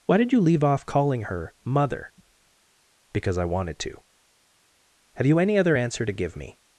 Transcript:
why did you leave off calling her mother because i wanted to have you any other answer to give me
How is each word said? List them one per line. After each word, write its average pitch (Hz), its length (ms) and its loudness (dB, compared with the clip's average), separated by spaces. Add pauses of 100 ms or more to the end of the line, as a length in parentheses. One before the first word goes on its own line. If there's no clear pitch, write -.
why 180 100 4
did 240 160 2
you 247 80 6
leave 160 220 4
off 143 220 0
calling 139 380 0
her 87 300 -8 (100)
mother 135 480 -2 (1000)
because 101 240 -2
i 87 80 -2
wanted 87 340 -4
to - 220 -10 (1120)
have 127 100 -4
you 151 140 4
any 208 180 2
other 175 180 2
answer 120 300 -2
to 107 80 -2
give 92 240 -6
me 73 240 -16 (180)